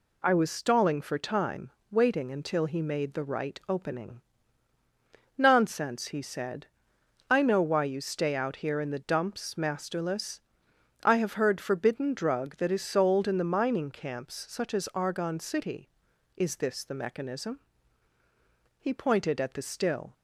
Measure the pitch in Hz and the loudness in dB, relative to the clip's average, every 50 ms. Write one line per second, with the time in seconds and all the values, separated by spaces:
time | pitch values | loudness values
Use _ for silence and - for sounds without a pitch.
0 | _ _ _ _ - 180 185 170 160 156 - - - - 233 240 214 170 147 147 | _ _ _ _ 0 2 4 4 2 0 -2 -4 0 4 4 6 6 4 2 0
1 | - - - 151 - - 220 208 175 117 73 - - 131 _ _ _ _ 202 220 | -2 -4 -4 -4 -2 -2 -2 0 0 -2 -4 -8 -10 -14 _ _ _ _ 2 4
2 | 240 247 220 170 131 127 135 143 147 - - 170 156 151 151 165 156 151 147 147 | 4 4 2 -2 -4 -4 -8 -8 -6 -2 0 0 0 0 -2 -2 -2 -2 -2 -2
3 | 143 143 - 160 147 139 131 117 131 139 - - _ - 190 180 185 147 127 123 | -4 -4 -4 -6 -4 -4 -4 -4 -4 -6 -8 -10 _ -4 -4 -2 -2 -6 -8 -8
4 | 110 101 113 120 _ _ _ _ _ _ _ _ _ _ _ _ _ _ _ _ | -10 -14 -16 -18 _ _ _ _ _ _ _ _ _ _ _ _ _ _ _ _
5 | _ _ - _ _ _ _ - 262 269 262 247 220 - - - 156 135 123 - | _ _ -20 _ _ _ _ 4 6 8 8 8 6 4 0 -6 -6 -6 -6 -8
6 | - - - 147 135 - - 139 123 127 113 143 - _ _ _ _ _ _ _ | -8 -8 -6 -8 -8 -6 -6 -6 -6 -6 -6 -10 -12 _ _ _ _ _ _ _
7 | _ _ _ _ _ _ 254 269 285 254 214 190 175 156 160 151 147 143 131 139 | _ _ _ _ _ _ 2 4 6 6 4 4 4 4 2 2 2 0 -4 -6
8 | - - - - 165 151 143 135 131 135 139 - - 151 151 147 151 147 143 139 | -8 -8 -2 -2 0 0 0 0 -2 -4 -6 -4 -2 -2 -2 0 -2 -2 -4 -6
9 | 139 - 165 160 170 196 202 - - - - 170 160 151 147 143 - - - 170 | -2 0 0 0 0 -2 -6 -8 -12 -10 -6 -4 -2 -2 -4 -4 -8 -8 -6 -4
10 | 165 175 190 214 - - - - _ _ _ _ _ _ _ _ _ _ _ _ | -2 -2 -4 -4 -6 -10 -12 -14 _ _ _ _ _ _ _ _ _ _ _ _
11 | - - 226 226 220 208 - 214 220 214 202 - - - 202 175 - 214 - - | 2 4 4 4 2 -2 0 2 2 2 2 2 0 0 0 4 4 2 4 4
12 | 277 285 262 - 170 156 131 123 135 139 - - 175 175 190 190 - - - 202 | -2 -2 -2 0 0 0 0 0 -2 -6 -4 -2 0 0 0 -2 -4 0 4 4
13 | 190 185 190 196 190 202 190 185 175 170 180 196 226 262 247 180 151 143 - - | 6 6 4 4 2 2 0 0 0 0 0 2 2 2 0 0 -2 -4 -8 -10
14 | - 139 123 123 123 - - - - - - - 240 - - 202 175 - - 185 | -8 -8 -8 -8 -10 -10 -14 -14 -14 -12 -6 -6 -4 -2 -2 -4 -4 -4 -4 -2
15 | 185 185 180 - 175 165 160 165 - - - 311 - 190 123 - - _ _ _ | -2 -2 -2 -2 -4 -4 -4 -6 -6 -4 -4 -4 -2 -4 -8 -8 -12 _ _ _
16 | _ _ _ _ _ _ _ - 185 156 - _ 147 131 - - - _ 139 135 | _ _ _ _ _ _ _ -2 -2 -2 0 _ -2 -2 -2 -6 -10 _ -6 -6
17 | 123 120 _ - 139 127 123 135 - 220 262 285 _ _ _ _ _ _ _ _ | -6 -6 _ -8 -8 -8 -8 -8 -8 -8 -10 -10 _ _ _ _ _ _ _ _
18 | _ _ _ _ _ _ _ _ _ _ _ _ _ _ _ _ _ 277 262 - | _ _ _ _ _ _ _ _ _ _ _ _ _ _ _ _ _ -6 -6 -2
19 | - 269 226 196 - 165 147 - 135 131 _ 143 - - - - 196 175 147 110 | 2 2 2 4 2 0 0 0 -2 -4 _ -8 -10 -10 -4 -2 0 0 0 -2
20 | - - - _ | -6 -14 -18 _